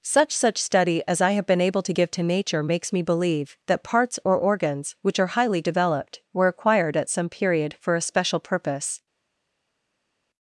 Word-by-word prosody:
Such 290 +1 +3
such 230 -5 +2
study 180 -4 +2
as 180 -1 0
I 185 +2 +4
have 205 -2 -1
been 185 -1 +3
able 190 +2 +1
to 185 - -3
give 175 -1 +1
to 175 - -3
nature 175 -2 0
makes 170 +7 -2
me 185 -2 0
believe 165 -4 -1
that 185 - 0
parts 245 +1 0
or 190 0 +4
organs 165 -7 -1
which 195 -1 0
are 185 -3 +1
highly 235 -7 +2
developed, 170 -3 -1
were 185 0 +2
acquired 185 -3 +2
at - - -1
some 170 -2 -2
period 160 -6 -1
for 175 - 0
a 170 - -1
special 180 -1 0
purpose. 155 -5 -4
180 Hz, 185 wpm, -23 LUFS, 170-195 Hz, -, I